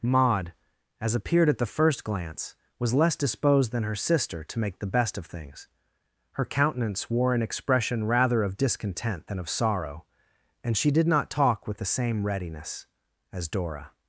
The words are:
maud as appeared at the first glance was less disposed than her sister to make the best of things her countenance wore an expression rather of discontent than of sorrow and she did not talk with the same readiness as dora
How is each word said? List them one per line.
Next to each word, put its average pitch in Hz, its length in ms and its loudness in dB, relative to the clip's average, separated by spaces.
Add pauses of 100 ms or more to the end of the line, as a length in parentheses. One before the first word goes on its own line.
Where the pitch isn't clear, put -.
maud 117 520 2 (460)
as 110 160 -2
appeared 165 340 4
at 131 80 2
the - 80 2
first 156 380 0
glance 87 520 -6 (220)
was 120 160 0
less 156 220 4
disposed 139 560 2
than 117 120 -2
her 107 120 -2
sister 98 480 -2
to - 140 -6
make 104 200 -2
the 104 80 -6
best 110 320 0
of 90 80 -8
things 76 420 -12 (640)
her 131 140 -2
countenance 123 640 -2
wore 123 240 2
an 120 80 2
expression 117 640 0
rather 120 360 2
of 98 160 -2
discontent 104 680 -2
than 98 120 -6
of 87 120 -6
sorrow 87 560 -2 (580)
and 117 140 0
she 147 120 2
did 156 180 4
not 156 220 2
talk 127 380 0
with 104 100 -4
the 104 80 -4
same 117 380 0
readiness 90 600 -6 (460)
as 87 160 -4
dora 80 440 -4 (160)